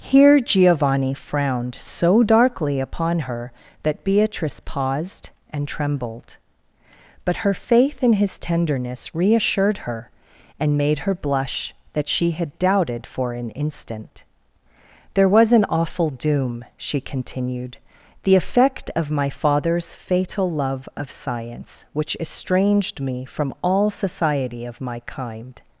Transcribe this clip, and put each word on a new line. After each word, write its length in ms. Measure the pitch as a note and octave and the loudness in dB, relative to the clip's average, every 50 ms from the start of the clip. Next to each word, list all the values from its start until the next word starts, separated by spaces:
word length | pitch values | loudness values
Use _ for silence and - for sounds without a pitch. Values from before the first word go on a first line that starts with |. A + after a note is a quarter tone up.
| - | -2
Here 380 | - - C#4 C#4+ C#4+ D4 C#4+ | 4 6 8 8 8 8 6
Giovanni 720 | A#3 - - F#3+ F3+ F3+ E3+ C#3 D3 C3+ C#3 C3+ C3+ C3 C#3 | 4 2 4 6 6 6 6 4 2 2 2 2 0 -2 -2
frowned 640 | - - - - D3 C#3+ C#3 B2+ B2 A#2+ B2 B2 - | -6 -8 -4 -2 -2 0 0 -2 -2 -4 -6 -8 -10
so 420 | - - - - E3+ E3+ F#3+ A#3 | -10 -10 -4 0 2 4 4 4
darkly 600 | A#3+ G3+ A3 A3+ B3 C4 B3+ - D#3+ C#3+ C#3+ C3+ | 4 4 4 4 4 2 0 -2 -2 -2 0 -2
upon 380 | C3+ - - - E3 E3 F3 E3+ | -2 -4 -4 -4 -2 0 0 -2
her 340 | C3 C3 A#2+ A#2+ A#2+ B2 - - - - _ _ - | -2 -4 -6 -6 -8 -10 -12 -20 -20 -20 _ _ -2
that 200 | D#3 D3+ - _ | -2 -2 -2 _
Beatrice 560 | G3 G3 G#3 G#3+ G#3+ - - E3+ D3 - - | 0 2 2 2 0 -2 -4 -4 -4 -6 -8
paused 720 | _ - - D3 C3+ C3 C3+ D3 E3+ F#3+ - - - - - _ _ _ - | _ -6 -4 -2 -2 -2 -2 -2 -4 -6 -10 -14 -16 -18 -20 _ _ _ -6
and 160 | C#3+ C#3+ - | -6 -6 -6
trembled. 640 | - - D3 D3 D3 C3+ B2 A#2 A2+ A#2+ - - - _ _ _ _ _ _ _ _ _ _ _ - - - - _ - - | -4 -4 -2 -2 -2 -2 -4 -8 -8 -12 -16 -20 -20 _ _ _ _ _ _ _ _ _ _ _ -20 -20 -20 -20 _ -4 -2
But 140 | F3+ E3+ | -2 -2
her 160 | - - G3+ G3 | 0 0 0 -2
faith 500 | - - - A#3 A#3 C4 C#4+ - - - | -2 0 2 4 4 4 4 0 0 2
in 100 | A#3+ A3 | 2 4
his 240 | F#3+ G#3 F#3+ - | 4 2 0 -2
tenderness 760 | - - - E3+ E3+ E3+ D3+ D3 B2+ B2 B2 B2+ - - - - | -6 -4 -2 0 0 2 0 0 -2 -4 -6 -8 -10 -12 -8 -4
reassured 640 | D#3+ F3+ G3+ A3+ A3+ - - - G3+ F#3+ G#3 G#3 - | 0 2 2 2 2 2 0 0 2 0 0 0 -2
her, 300 | - - A#2 A2+ A2+ - _ _ _ _ _ _ - _ _ - | -6 -6 -6 -6 -10 -14 _ _ _ _ _ _ -20 _ _ -2
and 180 | D3 D3 D3 | 0 0 2
made 220 | D3 C#3+ D3 D3+ C#3+ | 2 2 2 0 0
her 160 | - G3+ F#3+ | 0 -4 -4
blush 580 | - - C#3+ C#3 C3+ C3+ - - - - - - _ _ - - | -2 -2 -2 0 0 -2 -4 -6 -8 -10 -10 -14 _ _ -6 -6
that 160 | D3+ D3 - | -4 -4 -2
she 220 | - - E3+ E3+ | -2 0 0 0
had 260 | D#3+ E3 E3+ D3 _ _ | 0 -2 -6 -6 _ _
doubted 460 | F3+ F#3 G3 G3+ F3 - A#2+ A#2 A#2 | 0 2 2 2 0 0 -4 -8 -10
for 280 | - - - B2+ B2 A#2+ | -10 -6 -4 -4 -4 -4
an 180 | A#2+ A#2+ A2+ | -6 -6 -8
instant. 720 | - - D3 D3+ - - - - A2+ G#2+ G#2+ - _ - - _ _ _ _ _ _ _ _ _ _ _ _ - - _ _ - _ | -6 -4 -4 -4 -4 -8 -10 -10 -10 -10 -10 -16 _ -20 -20 _ _ _ _ _ _ _ _ _ _ _ _ -20 -20 _ _ -4 _
"There 160 | G3 G3 F#3 | 4 4 6
was 240 | F#3+ A3 A#3 G#3+ A#3+ | 6 6 6 6 6
an 120 | A3 - - | 4 4 2
awful 400 | D#3+ E3 E3 - - - E3+ D#3 | 0 0 0 -2 0 -2 -2 -2
doom," 560 | C#3 - - D3+ D3 C#3+ C3+ B2 A#2+ A#2 A#2 - _ | -2 -2 -2 0 0 0 0 -2 -6 -8 -12 -18 _
she 220 | _ - - - C#3 | _ -6 -4 -4 -4
continued, 800 | - - - C3 - - - C3 B2+ B2+ B2+ B2 B2 B2 - - _ _ _ _ _ _ _ - - | -4 -4 -6 -6 -6 -4 -6 -4 -4 -4 -4 -6 -8 -10 -14 -18 _ _ _ _ _ _ _ -4 2
"the 120 | F#3+ F#3+ | 4 4
effect 560 | F#3 - - - A3+ B3+ C#4 - - - - - | 4 4 2 4 4 4 4 2 -4 -12 -4 -4
of 140 | - D#3 C#3+ | -4 -2 0
my 200 | D3+ D3 C#3 C#3 | 0 0 0 -2
father's 640 | - - - D3+ C#3+ D3 C#3+ E3 E3+ F3 E3 - - | -4 0 0 2 2 2 2 0 -2 -2 -2 -6 -14
fatal 580 | - - - F#3 F3+ F#3 - - - F#3+ F3+ | -20 -4 0 0 0 0 -2 -2 -2 -2 -2
love 380 | E3 D3+ C#3 C3+ C3+ C3 C3 - _ | 0 -2 -2 -2 -4 -6 -8 -12 _
of 120 | - C#3+ - | -10 -10 -8
science, 760 | - - - C3+ A#2+ A#2 A#2 A#2 A#2+ - G#2+ - - - - _ _ | -8 -8 -6 -6 -6 -6 -6 -8 -10 -12 -12 -12 -12 -14 -14 _ _
which 240 | D3+ D3+ - - - | -4 -4 -4 -4 -6
estranged 800 | E3+ - - - - - F3+ F#3 G3 G3+ G#3 G3+ F#3+ - - - | -6 -6 -6 -10 -2 0 0 2 4 4 2 2 0 -2 -6 -6
me 240 | C3+ C3+ B2+ B2+ C3 | -6 -4 -4 -6 -8
from 300 | - - - D3 C#3 - _ - | -8 -4 -4 -4 -4 -4 _ -2
all 260 | F3+ F#3+ G3 G#3 G#3+ | 0 2 2 0 0
society 760 | - - - F3+ - - F3+ D#3 D3 C#3 C3 A#2+ A#2+ A#2+ A#2 | -2 -2 -4 -4 -2 -2 -2 0 0 0 -2 -4 -6 -8 -10
of 160 | A#2+ A#2+ - | -10 -8 -8
my 180 | C3+ B2+ A#2+ A#2+ _ | -8 -6 -6 -8 _
kind. 560 | - - - C3 A#2 A2 A2 A#2 B2+ B2+ - _ _ _ _ | -12 -10 -8 -8 -8 -8 -10 -12 -14 -16 -20 _ _ _ _